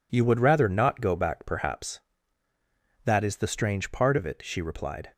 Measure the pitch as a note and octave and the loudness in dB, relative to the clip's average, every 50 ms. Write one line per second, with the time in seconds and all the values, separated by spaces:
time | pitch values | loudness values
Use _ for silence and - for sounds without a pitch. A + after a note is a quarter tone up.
0 | _ _ - A#2+ A#2 A#2+ A#2 A#2 A#2+ C3+ D#3+ D#3 B2+ G2+ F#2 G2+ A#2+ C3+ - - | _ _ 0 2 4 4 4 6 6 4 6 4 4 2 2 2 0 0 0 0
1 | - F#2+ F2 E2+ F2+ D#2+ C#2 - - - E2 D#2 - D2 - - - - - - | 0 0 0 0 0 -2 -2 -6 -6 -6 -6 -4 -4 -6 -6 -6 -10 -14 -14 -14
2 | _ _ _ _ _ _ _ _ _ _ _ _ _ _ _ _ _ _ _ _ | _ _ _ _ _ _ _ _ _ _ _ _ _ _ _ _ _ _ _ _
3 | _ A#2+ G#2+ G2+ G#2 G#2 - - - - - - A#2 G#2 G2+ G2 - - - - | _ 2 2 2 2 0 -2 -4 -4 -6 -2 -2 -2 -2 0 -2 -4 -8 -2 0
4 | B2 C3+ C#3 C#3 F2+ D2+ - _ - - - F#2+ E2 D#2+ D2 - - C#2 D2 - | 2 2 2 0 -2 -4 -10 _ -12 -8 -6 -6 -6 -6 -6 -6 -8 -8 -8 -10
5 | - - _ | -14 -16 _